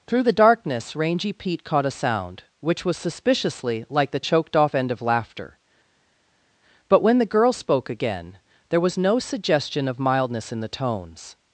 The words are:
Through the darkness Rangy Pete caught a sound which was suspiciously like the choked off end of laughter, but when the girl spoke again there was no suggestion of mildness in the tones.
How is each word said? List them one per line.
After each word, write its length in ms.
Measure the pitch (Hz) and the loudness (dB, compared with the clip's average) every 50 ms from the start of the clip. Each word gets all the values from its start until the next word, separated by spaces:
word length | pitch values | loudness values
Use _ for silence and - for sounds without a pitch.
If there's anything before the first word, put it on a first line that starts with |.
| _ | _
Through 160 | - 233 247 254 | 0 0 2 2
the 100 | 247 185 | 2 4
darkness 600 | 220 214 226 233 226 _ 156 131 117 - - - | 8 8 8 8 6 _ -4 -4 -4 -6 -8 -4
Rangy 360 | 151 156 160 175 175 - 208 | -2 -2 -2 -2 -2 -4 -6
Pete 320 | 190 _ - 190 170 156 _ | -6 _ -4 -6 -6 -6 _
caught 220 | - 160 143 139 | -2 0 0 0
a 60 | 139 | 0
sound 500 | - - - 127 113 104 92 90 92 - _ _ _ _ | -4 -2 -2 -2 -2 -2 -4 -8 -12 -16 _ _ _ _
which 240 | - 156 175 - - | -4 -4 -4 -2 -2
was 140 | 185 165 | -4 -4
suspiciously 880 | - - 175 - - _ 247 262 - - 170 - - - 123 117 110 120 | -4 -6 -8 -8 -2 _ 0 0 2 0 -4 -6 -4 -4 -4 -4 -4 -6
like 220 | _ 135 147 139 - | _ 0 0 0 0
the 100 | - 139 | -2 -6
choked 360 | - - 170 160 160 - - | -2 2 0 0 0 2 2
off 200 | 156 151 147 - | 2 2 4 2
end 180 | 135 131 123 | -2 0 0
of 100 | 123 101 | -4 -4
laughter, 560 | 117 117 117 117 110 - - - 85 64 _ _ _ _ _ _ _ _ _ _ _ _ _ _ _ _ _ _ _ _ _ _ _ _ _ _ _ | 0 0 0 0 -2 -6 -14 -14 -14 -14 _ _ _ _ _ _ _ _ _ _ _ _ _ _ _ _ _ _ _ _ _ _ _ _ _ _ _
but 140 | _ 196 175 | _ 2 4
when 160 | - 214 240 | 6 4 4
the 80 | 254 233 | 4 2
girl 260 | 185 - 214 226 254 | 2 2 2 2 2
spoke 380 | 240 - - - 151 131 - - | 0 -2 -2 0 0 0 0 -6
again 480 | 120 - 135 117 98 90 85 87 98 - _ _ _ _ _ _ | -8 -4 -4 -4 -4 -6 -10 -14 -18 -20 _ _ _ _ _ _
there 100 | 165 170 | 0 0
was 160 | 170 185 - | 0 0 0
no 240 | 190 180 190 220 254 | 0 0 2 2 0
suggestion 680 | - - 294 226 - - 160 147 - - - 147 139 131 | -2 -4 -8 -6 0 0 0 0 0 -4 -6 -4 -4 -4
of 100 | 123 123 | -4 -2
mildness 540 | 135 131 131 135 131 120 120 113 - - 120 | 0 0 2 0 0 -2 -4 -6 -6 -6 -8
in 80 | 110 | -8
the 80 | 110 107 | -8 -8
tones. 680 | - - 135 123 113 98 90 82 85 - - - - _ _ _ | -8 -4 -4 -4 -4 -4 -6 -12 -16 -20 -20 -20 -20 _ _ _